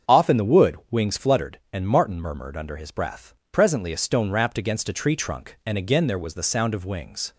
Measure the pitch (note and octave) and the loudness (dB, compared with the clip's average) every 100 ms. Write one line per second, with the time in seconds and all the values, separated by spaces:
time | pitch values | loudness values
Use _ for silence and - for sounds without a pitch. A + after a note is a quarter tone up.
0 | - C3+ E3+ B2+ G2+ F3 G#2+ D2+ _ A#2 | 6 4 6 2 6 6 6 2 _ -2
1 | G#2 - C3 C3 C#2 - _ G2 F#2+ C3+ | 0 -2 2 2 0 -10 _ -6 2 2
2 | E3+ F2 E2+ D2 C2 D2+ D#2 D2+ D#2 - | 2 -4 -6 -8 -10 -10 -10 -10 -10 -6
3 | D2 - - _ _ - G3+ C#3+ F2 D#2 | -6 -8 -20 _ _ 2 2 2 -4 -6
4 | - C3 G2+ G#2 A#2+ - G#2+ A2 - - | 0 0 2 0 0 -2 -4 -4 -4 -4
5 | D3 D3+ - C2+ - - - G#2 F#2+ C#3+ | -2 -2 -4 -8 -12 -12 -4 -4 0 0
6 | D3+ F#2+ E2 E2+ E2+ A#2 A2+ G#2+ F2+ F#2 | 2 -2 -6 -6 -4 -2 -2 -2 -6 -8
7 | A1 G#2 - | -10 -12 -12